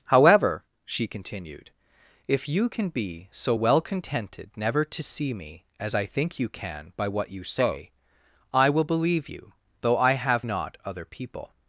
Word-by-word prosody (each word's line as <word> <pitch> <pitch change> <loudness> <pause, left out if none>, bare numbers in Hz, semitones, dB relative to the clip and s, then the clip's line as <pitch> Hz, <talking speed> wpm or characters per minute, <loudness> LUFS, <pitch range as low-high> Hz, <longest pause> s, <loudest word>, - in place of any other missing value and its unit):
However," - - +7 0.2
she 115 - -2
continued, 95 -7 -11 0.6
"if 135 +1 -1
you 205 +11 +1
can 215 -5 -4
be 95 - -6
so 120 - 0
well 115 +7 +4
contented 120 - -6
never 115 +8 0
to 155 +1 -5
see 145 -4 +3
me, 85 -3 -14
as 105 +2 -3
I 100 -2 +1
think 145 - -4
you 120 -4 -2
can 85 -6 -10
by 100 -2 -2
what 105 +1 -3
you 95 -1 -11
say, - - 0 0.6
I 135 +1 +6
will 160 +2 +3
believe 165 0 0
you, 105 - -15 0.3
though 120 0 +3
I 130 +1 +5
have 125 -2 0
not 110 -5 -5
other - - -8
people." - - -13
120 Hz, 170 wpm, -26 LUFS, 100-150 Hz, 0.6 s, However